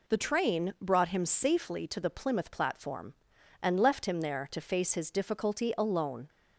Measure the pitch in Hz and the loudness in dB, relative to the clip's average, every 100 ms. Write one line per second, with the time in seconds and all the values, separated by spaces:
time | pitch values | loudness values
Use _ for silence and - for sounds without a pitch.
0 | _ 220 - 302 339 170 180 - 185 185 | _ -2 2 2 4 2 0 -4 2 4
1 | 175 185 170 - 269 339 - 170 165 - | 4 2 0 0 2 2 0 -6 -4 -2
2 | 170 - 269 226 - - 143 - 143 123 | -4 -2 0 0 -2 -2 -2 -2 -6 -6
3 | 98 - _ _ - - 185 180 247 277 | -8 -16 _ _ -20 -2 0 4 4 4
4 | - 175 156 139 139 - - 180 180 185 | -2 -2 -2 -4 -6 -8 -4 -2 -2 -4
5 | 156 196 - 208 214 208 233 - 214 175 | -2 -4 -4 -2 -2 0 -2 0 0 0
6 | 147 123 143 _ _ | -2 -6 -12 _ _